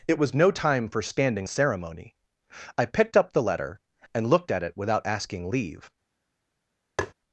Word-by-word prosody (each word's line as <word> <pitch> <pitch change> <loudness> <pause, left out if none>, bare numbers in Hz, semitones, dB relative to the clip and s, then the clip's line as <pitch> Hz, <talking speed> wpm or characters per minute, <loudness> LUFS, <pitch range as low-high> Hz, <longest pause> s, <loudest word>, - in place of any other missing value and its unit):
It 165 -1 +3
was 145 -4 +1
no 165 +7 +7
time 145 - +1
for 110 0 -3
standing 120 -9 0
ceremony. 95 - -2 0.6
I 120 - +2
picked 220 - +2
up 200 - +6
the - - +2
letter, - - -3 0.3
and 115 -1 -1
looked 175 +7 +3
at 90 - -1
it 85 - -5
without 105 +2 -1
asking 95 -3 -4
leave. 130 0 -5
120 Hz, 155 wpm, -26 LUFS, 100-150 Hz, 0.6 s, no